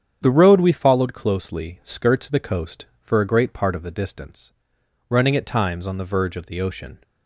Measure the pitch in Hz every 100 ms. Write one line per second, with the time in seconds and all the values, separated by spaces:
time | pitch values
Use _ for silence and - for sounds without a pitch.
0 | _ _ 127 139 190 196 175 160 135 127
1 | 127 - 110 98 - 80 82 87 - -
2 | 120 127 - 139 - 90 80 - - _
3 | _ 110 101 113 127 - 98 87 85 82
4 | 98 - - - - _ _ _ _ _
5 | _ 120 131 139 - 120 95 87 95 92
6 | 92 98 92 90 80 87 95 - 65 -
7 | _ _